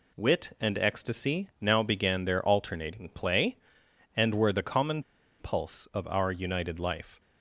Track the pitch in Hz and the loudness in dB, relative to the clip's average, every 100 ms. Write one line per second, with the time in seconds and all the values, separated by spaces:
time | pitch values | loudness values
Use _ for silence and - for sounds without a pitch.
0 | _ - 110 175 - - 110 98 104 - | _ 0 2 2 0 -2 0 2 0 0
1 | - 117 139 165 196 _ 104 110 110 101 | -6 -2 -2 -2 -6 _ 2 4 4 0
2 | 95 92 92 90 - 101 - 82 80 - | 2 0 0 0 4 2 2 -6 -6 -8
3 | 85 - 95 92 202 - _ _ _ _ | -14 -6 0 2 2 -4 _ _ _ _
4 | _ - 113 104 110 98 - 131 151 156 | _ 0 0 4 2 2 0 0 0 -2
5 | - _ _ _ - 87 76 - - 104 | -6 _ _ _ -4 -4 -4 -10 -6 -6
6 | 85 95 95 90 92 92 85 82 87 80 | -2 0 0 -2 -2 -2 -2 -2 -2 -4
7 | - - _ _ | -8 -20 _ _